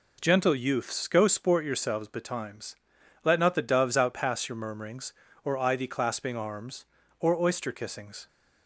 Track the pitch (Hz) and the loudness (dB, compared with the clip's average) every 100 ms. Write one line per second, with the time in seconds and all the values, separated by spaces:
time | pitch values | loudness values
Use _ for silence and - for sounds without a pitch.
0 | _ _ 165 185 185 135 127 131 - - | _ _ 2 4 4 2 2 0 -2 -10
1 | - 170 202 - 185 170 151 127 - 107 | 2 4 4 2 2 2 2 -4 -2 -4
2 | 107 113 - 120 104 107 - - _ _ | -6 -10 -6 -8 -8 -12 -18 -18 _ _
3 | _ _ 160 170 175 175 123 131 131 127 | _ _ 2 4 4 2 2 4 4 4
4 | 123 - 135 117 - 113 110 107 107 127 | 2 0 -4 -2 -6 -6 -8 -8 -10 -12
5 | - _ _ _ 143 135 127 131 131 - | -14 _ _ _ -6 0 0 0 -2 0
6 | 120 - 131 117 107 104 120 - _ _ | -2 0 -6 -4 -6 -8 -10 -14 _ _
7 | _ _ 165 170 175 175 135 - 110 - | _ _ 0 2 0 0 -6 -6 -8 -8
8 | 104 - - _ _ _ | -14 -18 -20 _ _ _